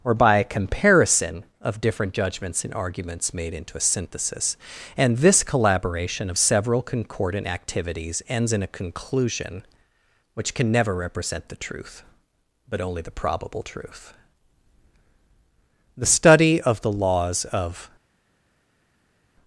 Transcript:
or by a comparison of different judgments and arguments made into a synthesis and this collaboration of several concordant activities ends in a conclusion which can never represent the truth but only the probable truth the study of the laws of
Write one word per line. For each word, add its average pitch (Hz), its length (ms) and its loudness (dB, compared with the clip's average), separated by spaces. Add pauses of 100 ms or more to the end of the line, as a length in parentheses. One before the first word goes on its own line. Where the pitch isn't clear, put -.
or 123 100 2
by 110 240 6
a 101 60 4
comparison 98 1000 2 (160)
of 107 200 -6
different 104 320 -2
judgments 92 520 -4
and - 80 -8
arguments 87 600 -6
made 85 200 -6
into - 240 -12
a - 40 -6
synthesis - 760 -4 (400)
and 123 200 2
this 170 260 6
collaboration 92 880 0
of 87 100 -4
several 117 440 2
concordant 101 640 -4
activities 85 840 -6
ends 117 240 0
in 101 100 0
a 92 40 -4
conclusion 101 1000 -4 (680)
which - 200 -6
can 117 160 2
never 110 240 2
represent 87 540 -6
the - 80 -14
truth - 460 -14 (680)
but 107 120 -4
only 90 200 -4
the - 100 -12
probable - 520 -4
truth - 500 -16 (1800)
the 123 100 -4
study 160 560 8
of 120 200 0
the 110 100 0
laws 92 540 0
of 90 440 -6 (1600)